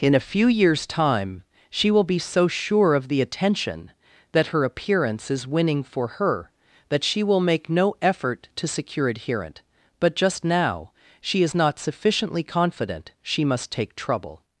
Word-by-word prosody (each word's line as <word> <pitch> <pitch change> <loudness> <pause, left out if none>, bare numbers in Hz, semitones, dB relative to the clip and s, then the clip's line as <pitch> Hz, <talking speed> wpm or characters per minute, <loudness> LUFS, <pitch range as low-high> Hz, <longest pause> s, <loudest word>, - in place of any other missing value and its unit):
In 140 0 +5
a - - +7
few 210 - +1
years' 190 - +4
time 100 - -1 0.3
she 210 - +2
will 210 -1 +6
be 185 -1 -1
so 175 +2 +2
sure 200 -2 +3
of 135 -2 -1
the 140 -1 +1
attention 130 - -2 0.4
that 160 -1 +3
her 155 -3 +1
appearance 130 - -1
is 135 -2 -3
winning 155 0 0
for 130 -2 -5
her 110 - -2 0.4
that 145 -1 0
she 210 - +2
will 205 -2 +3
make 165 -3 +1
no 185 +5 +2
effort 175 -10 -1
to 170 - -4
secure 150 -2 -3
adherent, 115 - -5 0.4
but 170 -2 +2
just 190 -1 +1
now 175 +1 0 0.3
she 190 -2 +1
is 165 - 0
not 155 -4 +2
sufficiently 200 +2 -1
confident 145 - -3
she 155 - -1
must 125 -3 -2
take 110 -6 -5
trouble. - - -5
155 Hz, 170 wpm, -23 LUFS, 130-180 Hz, 0.4 s, a